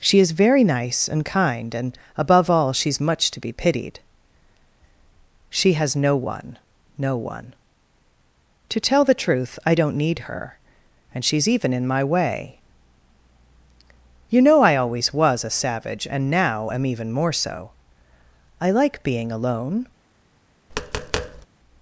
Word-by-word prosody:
She 200 - +5
is 190 -3 +6
very 230 +11 +5
nice 125 - +1
and 155 0 -3
kind 120 - -2
and, 125 +1 -6 0.2
above 180 +3 +4
all, 155 -6 +3
she's 135 +1 0
much 160 +3 +1
to - - -11
be - - -8
pitied. - - -3 1.5
She 190 -1 +3
has 150 -4 0
no 140 0 +2
one, 130 -2 -7 0.4
no 135 -2 -2
one. 110 - -10 1.2
To 225 - -2
tell 280 +5 +3
the 265 - +5
truth, 125 - -3
I 165 +1 +3
don't 155 -5 0
need 155 +3 -1
her, - - -12 0.6
and 125 - -8
she's 150 - +2
even 235 - +1
in 125 0 -2
my 130 +1 0
way. 170 +3 -2 1.7
You 245 +2 +5
know 295 +1 +7
I 160 - +6
always 120 -1 0
was 145 -6 +2
a 110 - -8
savage, 115 -2 -3
and 135 0 -3
now 110 -12 0
am 130 +2 -3
even 115 -3 -5
more 155 +5 -1
so. - - -3 0.9
I 180 +3 +1
like 270 +7 0
being 115 -4 -3
alone... 125 - -4
145 Hz, 140 wpm, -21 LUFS, 125-180 Hz, 1.7 s, know